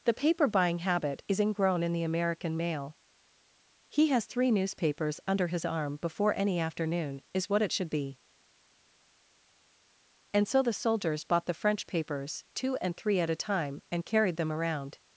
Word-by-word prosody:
The 235 -2 +3
paper 310 +2 +3
buying 180 -5 +2
habit 170 -6 0
is 195 0 +1
ingrown 195 -4 +2
in 170 0 0
the 170 - -1
American 165 0 -1
male. 155 -3 -3 0.9
He 305 +1 +4
has 250 -7 +2
three 255 0 +1
newspapers 165 -8 0
under 195 -1 +2
his 175 -1 -3
arm 155 -4 -2
before 175 +7 +1
any 195 -3 0
afternoon 160 -3 -2
is 190 +1 0
what 205 +1 +3
it 210 - +1
should 180 -4 -1
be. 135 -4 -4 2.1
And 205 0 +3
so 265 0 +5
the 240 -3 +1
soldiers 195 -9 0
bought 170 0 +1
the 175 - -1
French 210 +4 0
papers, 150 -4 -4
two 260 0 -1
and 180 -2 -2
three 205 -4 +1
at 165 -1 0
a 160 - 0
time, 165 -8 -2
and 170 0 -3
carried 220 -5 +3
them 160 -1 -1
around. 155 -3 -3
175 Hz, 170 wpm, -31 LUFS, 160-205 Hz, 2.1 s, so